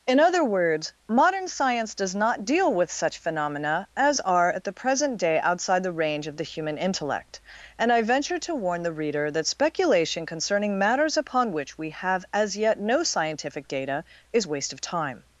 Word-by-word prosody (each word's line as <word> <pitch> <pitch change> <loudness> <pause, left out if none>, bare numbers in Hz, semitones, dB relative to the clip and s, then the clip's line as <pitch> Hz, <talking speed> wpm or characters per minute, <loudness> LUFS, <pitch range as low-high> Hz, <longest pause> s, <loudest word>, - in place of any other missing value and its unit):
In 255 +2 +6
other 345 +2 +6
words, 170 - +1 0.2
modern 350 - +4
science 245 -9 0
does 195 -1 -3
not 220 +2 +1
deal 310 - +3
with 180 -6 +1
such 160 -2 -2
phenomena 150 +1 -2
as 285 +2 +4
are 180 -4 +4
at 190 - -7
the 200 - -6
present 265 +2 0
day 165 -3 +2
outside 180 +1 +1
the 185 - -2
range 155 -3 -2
of 150 -1 -10
the 165 - -4
human 155 0 -6
intellect; 185 +1 -3 0.4
and 235 +1 +3
I 235 - +5
venture 275 +10 +1
to 335 0 -4
warn 180 -9 -2
the 170 -2 -4
reader 150 -1 -2
that 160 +1 -2
speculation 275 - +2
concerning 200 +6 -1
matters 270 +10 +3
upon 250 -6 +1
which 150 -5 -6
we 155 0 -7
have 185 +4 -2
as 205 -1 0
yet 220 -1 +2
no 240 +11 +1
scientific 155 - -2
data 140 +2 -4 0.3
is 235 -4 +2
waste 140 -2 -3
of 135 - -17
time. 150 -8 -4
185 Hz, 185 wpm, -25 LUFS, 155-250 Hz, 0.4 s, In